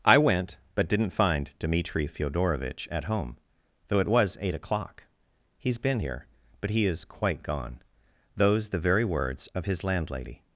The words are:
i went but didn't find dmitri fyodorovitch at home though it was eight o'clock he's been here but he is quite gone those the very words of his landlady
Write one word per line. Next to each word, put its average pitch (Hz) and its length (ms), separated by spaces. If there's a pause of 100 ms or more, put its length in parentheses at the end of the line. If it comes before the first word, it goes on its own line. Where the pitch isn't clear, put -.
i 113 140
went 95 400 (160)
but 90 160
didn't 104 220
find 80 480
dmitri 82 480
fyodorovitch 73 800
at 80 160
home 90 320 (520)
though 104 100
it 90 80
was 107 320
eight 90 160
o'clock - 500 (520)
he's 123 200
been 135 220
here 69 300 (340)
but 98 80
he 107 160
is 85 180
quite 90 380
gone 64 400 (540)
those 104 340
the 90 100
very 92 260
words 69 500
of 87 100
his 92 180
landlady 73 600 (120)